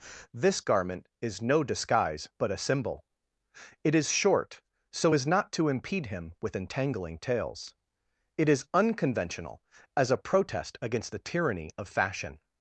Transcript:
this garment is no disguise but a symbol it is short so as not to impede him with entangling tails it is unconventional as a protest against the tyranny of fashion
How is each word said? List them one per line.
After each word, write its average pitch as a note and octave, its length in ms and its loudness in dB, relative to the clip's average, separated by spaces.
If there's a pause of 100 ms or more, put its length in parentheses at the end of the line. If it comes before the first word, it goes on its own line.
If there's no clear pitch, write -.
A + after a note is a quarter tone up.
(320)
this F3 280 2
garment F#2 460 0 (140)
is G#2+ 200 -6
no C#3 220 2
disguise G2 760 0
but A2 140 0
a F#2 60 -2
symbol G#2+ 460 -2 (800)
it D#3 120 4
is D#3 160 2
short - 500 2 (300)
so D#3+ 240 4
as C3+ 140 2
not F3+ 260 0
to D#3+ 160 2
impede C#3 380 -2
him E2+ 340 -8
with G#2+ 140 -6
entangling F#2+ 640 -4
tails F#2+ 560 -4 (600)
it D#3 120 4
is C3+ 240 4
unconventional A#2 880 0 (340)
as B2+ 160 4
a A#2+ 60 6
protest - 640 0
against A2+ 300 -2
the G#2 80 -6
tyranny G#2 580 -2
of G2+ 120 -8
fashion F#2+ 500 -2 (220)